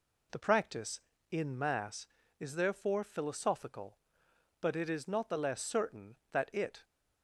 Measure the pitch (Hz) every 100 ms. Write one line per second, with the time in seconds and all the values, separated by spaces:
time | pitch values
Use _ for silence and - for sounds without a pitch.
0 | _ _ _ 147 - 220 - - 110 -
1 | _ _ _ 165 151 127 147 123 104 -
2 | - _ _ _ 143 156 185 190 202 202
3 | 202 - 151 - 220 170 117 - 98 _
4 | _ _ _ _ _ _ 170 156 160 156
5 | 135 202 226 165 147 123 - 226 - 117
6 | 101 117 _ - 170 202 180 - - _
7 | _ _